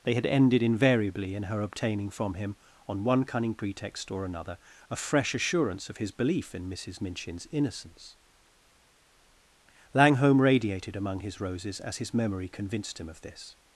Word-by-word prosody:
They 120 - +2
had 125 - 0
ended 130 -3 +6
invariably 110 -5 +3
in 105 - -5
her 105 +2 -4
obtaining 105 -1 -3
from 100 -1 -4
him, 100 +2 -7 0.3
on 100 0 -5
one 130 +1 +4
cunning 115 -4 -2
pretext 100 -3 -7
or 95 0 -5
another, 85 -3 -9 0.3
a - - -5
fresh - - +1
assurance - - 0
of - - -12
his - - -5
belief - - -1
in 90 0 -8
Missus 95 0 -10
Minchin's 90 -2 -8
innocence. 145 - -5 1.8
Langholm 140 -1 +8
radiated 110 -8 +3
among 100 -1 -4
his 95 -1 -9
roses 95 0 -6
as - - -7
his 120 -5 -7
memory 100 -6 -1
convinced 105 +2 -7
him 80 - -10
of 80 - -17
this. - - -15
105 Hz, 160 wpm, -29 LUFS, 95-120 Hz, 1.8 s, Langholm